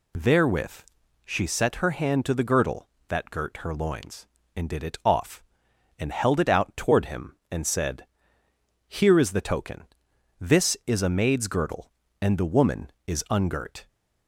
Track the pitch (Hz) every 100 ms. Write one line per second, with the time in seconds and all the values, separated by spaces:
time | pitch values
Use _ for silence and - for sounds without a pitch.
0 | _ 85 90 165 151 85 57 - _ _
1 | _ _ - - 90 - 117 - 180 -
2 | 143 139 127 123 117 127 87 58 _ _
3 | _ 85 - 82 76 - 82 76 78 64
4 | - - - _ _ - 82 78 78 -
5 | 110 80 - - _ _ _ _ _ _
6 | - - 123 143 175 95 - - - 135
7 | 80 65 - _ _ 87 76 - 71 65
8 | - _ _ _ _ _ _ _ _ -
9 | 202 175 104 98 - 78 - - - _
10 | _ _ _ _ 87 170 - - - 110
11 | 92 90 117 135 104 92 76 - - _
12 | _ _ 101 92 87 110 120 55 - _
13 | - 76 - 104 92 76 - - - _
14 | _ _